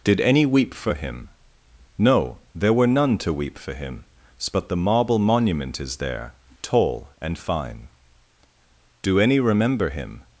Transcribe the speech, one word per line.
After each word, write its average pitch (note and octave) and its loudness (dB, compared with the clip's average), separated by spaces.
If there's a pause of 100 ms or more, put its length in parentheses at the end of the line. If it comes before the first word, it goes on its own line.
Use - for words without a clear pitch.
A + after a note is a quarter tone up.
"Did G2+ 4
any C#3+ 4
weep C3+ 2
for - -4
him?"" A#1+ -10 (680)
No, G2 2 (160)
there G2+ 2
were B2 4
none C3 2
to F2+ -2
weep D2 -4
for - -10
him; C2 -10 (460)
but - -4
the F2+ -2
marble A2+ 2
monument G2+ 0
is C2+ -8
there, A#1 -8 (280)
tall C#2 0 (120)
and E2 -6
fine." B1 -8 (1120)
"Do F#2+ 2
any B2+ 4
remember A2+ 0
him A#1+ -10 (160)